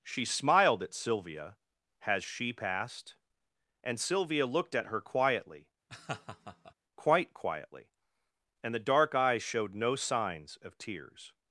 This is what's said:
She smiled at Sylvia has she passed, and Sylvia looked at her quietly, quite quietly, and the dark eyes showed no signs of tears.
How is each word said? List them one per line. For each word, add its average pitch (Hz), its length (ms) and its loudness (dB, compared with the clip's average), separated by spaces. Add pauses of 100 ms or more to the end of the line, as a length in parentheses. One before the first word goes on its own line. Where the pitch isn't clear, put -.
She - 220 -4
smiled 147 560 4
at 92 120 -6
Sylvia 90 640 -4 (420)
has 98 240 0
she - 280 -4
passed, 101 640 -6 (680)
and 120 160 -4
Sylvia 156 480 2
looked 156 260 -2
at 113 140 0
her 107 140 -2
quietly, 117 680 0 (1300)
quite 160 360 2
quietly, 76 580 -8 (720)
and 117 140 -6
the 113 60 -2
dark 143 340 4
eyes 127 260 4
showed 104 320 -2
no 117 220 0
signs 95 600 -2
of - 200 -16
tears. - 560 -12 (180)